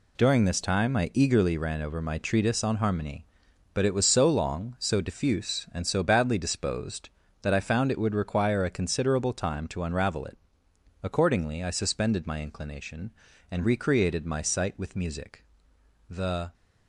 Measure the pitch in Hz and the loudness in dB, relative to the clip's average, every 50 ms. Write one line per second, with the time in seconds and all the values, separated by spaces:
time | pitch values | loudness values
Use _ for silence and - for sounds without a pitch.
0 | _ _ _ - 117 131 139 123 107 92 87 - - - 92 98 110 127 135 107 | _ _ _ 2 4 4 6 6 4 4 2 0 0 0 0 2 2 2 0 0
1 | 85 - - 123 139 135 127 110 92 87 82 78 80 78 78 78 76 76 78 82 | -2 0 2 2 4 6 6 4 6 4 2 0 -2 -2 -2 -2 -4 -4 -4 -4
2 | 82 78 78 82 - - - 110 104 113 117 - - 110 110 95 110 104 92 82 | -4 -2 -4 -4 -2 0 2 2 2 2 0 0 -2 -2 0 0 0 0 0 0
3 | 76 73 69 82 - _ _ _ _ _ _ _ _ _ _ 104 95 104 90 98 | -4 -6 -8 -12 -16 _ _ _ _ _ _ _ _ _ _ 2 2 2 2 2
4 | 95 - - 123 135 170 156 107 80 69 71 80 101 120 123 _ - - 110 101 | 2 4 4 4 4 4 4 2 0 0 -2 -4 -6 -8 -8 _ -4 0 0 0
5 | 85 - - - - 143 107 90 - - - - - - - 87 90 - - 98 | 0 -2 -6 -2 0 0 0 0 -2 -4 -6 -8 -8 -8 -8 -6 -4 -2 -2 0
6 | 87 80 107 120 127 123 117 95 80 - - - - 69 62 64 62 - - - | 2 4 4 4 4 2 0 -2 -2 -4 -6 -4 -4 -4 -4 -4 -8 -10 -12 -12
7 | - - _ _ _ _ _ _ - 98 98 98 - - 117 120 135 135 120 - | -16 -18 _ _ _ _ _ _ 0 2 2 2 2 0 0 0 2 0 0 0
8 | 110 110 104 104 101 - - 107 101 107 104 98 92 87 - - 92 87 - - | 0 0 0 0 -2 0 0 2 2 2 2 0 0 -2 -2 -4 -4 -2 -2 0
9 | 127 131 135 127 123 127 - - - 85 76 73 80 80 - 90 87 85 87 92 | 2 2 2 2 0 -2 -4 -2 -4 -4 -4 -4 -6 -6 -6 -4 -4 -2 0 2
10 | 95 98 80 73 - - - _ _ _ _ _ _ _ _ _ _ - _ _ | 0 0 0 -2 -8 -8 -14 _ _ _ _ _ _ _ _ _ _ -20 _ _
11 | - 95 - - 160 175 143 92 80 76 76 85 90 90 - - 101 - - - | -8 -2 2 2 2 4 2 0 0 -2 -4 -4 -6 -6 -4 -4 -4 -4 -2 0
12 | 107 113 110 90 80 - 76 76 76 73 - - 76 76 73 71 - - 78 80 | 0 0 0 0 -2 -4 -6 -6 -6 -8 -10 -10 -10 -10 -10 -12 -12 -12 -12 -10
13 | - 113 _ _ - - - _ _ _ 92 87 87 110 123 - - 151 143 120 | -12 -12 _ _ -20 -20 -20 _ _ _ -4 0 2 2 0 0 2 2 2 4
14 | 98 87 78 85 76 82 78 76 78 - - 92 90 101 - - 95 - - 98 | 4 2 0 -2 -4 -4 -4 -4 -2 -2 -2 -2 -2 -2 -4 -6 -10 -6 -4 -4
15 | 87 82 71 73 - - - - _ _ _ _ _ _ _ _ _ _ _ _ | -4 -4 -6 -8 -12 -14 -20 -20 _ _ _ _ _ _ _ _ _ _ _ _
16 | _ _ 90 90 92 92 90 85 85 85 _ _ _ _ _ _ _ | _ _ -8 -6 -4 -2 -2 -4 -6 -8 _ _ _ _ _ _ _